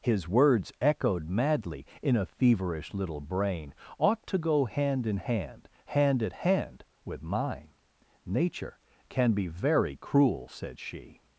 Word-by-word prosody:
His 105 -9 0
words 120 +1 +4
echoed 100 - +1
madly 100 - -1 0.2
in 135 -4 +2
a 100 -5 +1
feverish 95 - +1
little 90 -7 -4
brain," 85 -2 -3 0.2
Ought 220 +2 +2
to 190 - 0
go 155 -4 +2
hand 135 0 -1
in 105 -2 -1
hand 110 0 -5 0.2
hand 140 -4 +2
at 105 - -2
hand 190 +2 -1 0.2
with - - -8
mine."" 75 -2 -4 0.6
Nature - - -2 0.3
can 125 -3 +2
be 100 -2 -1
very 100 - +1
cruel," 140 -3 +2
said - - -10
she. - - -11
115 Hz, 140 wpm, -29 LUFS, 90-140 Hz, 0.6 s, words